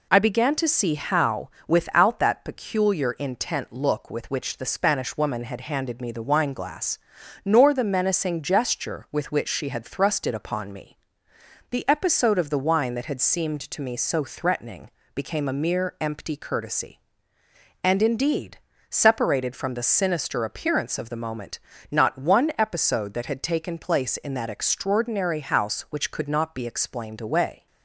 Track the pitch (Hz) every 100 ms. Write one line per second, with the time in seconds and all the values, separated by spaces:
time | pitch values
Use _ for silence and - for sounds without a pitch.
0 | _ 269 208 202 247 302 320 - 185 147
1 | - 180 127 107 - - - 170 - -
2 | 196 - 123 - - - - 220 208 185
3 | 131 - 139 123 - 156 - 123 139 107
4 | - 113 - 131 - - 131 - 170 139
5 | 127 - 147 120 120 120 120 143 131 120
6 | 120 117 117 147 143 131 90 82 - -
7 | _ - - - 190 220 285 269 214 185
8 | 185 185 185 170 147 190 240 - - 90
9 | - 147 143 147 - - 139 123 - -
10 | 196 - 147 110 - 107 101 98 - _
11 | _ _ _ _ - - _ 247 - 302
12 | 370 - 233 196 147 143 143 160 127 123
13 | - 135 - 175 156 147 - - 135 120
14 | - 160 139 - 175 180 120 87 69 _
15 | _ - 135 156 143 139 160 180 185 _
16 | 156 151 - 147 - 123 107 - - -
17 | _ _ _ _ _ _ _ _ 185 190
18 | 220 226 285 233 107 - _ _ _ -
19 | 214 220 208 135 123 - 131 120 - -
20 | 190 170 - 123 113 - 320 294 120 -
21 | 113 117 117 113 98 - _ - - 151
22 | 131 - 143 208 311 - 214 165 - 120
23 | 104 113 120 135 - 165 175 170 - 160
24 | 131 - 143 131 117 104 - - 196 208
25 | 233 214 180 156 139 139 104 - - 147
26 | - - 139 151 160 - 117 - - 123
27 | 110 110 110 160 147 - _ _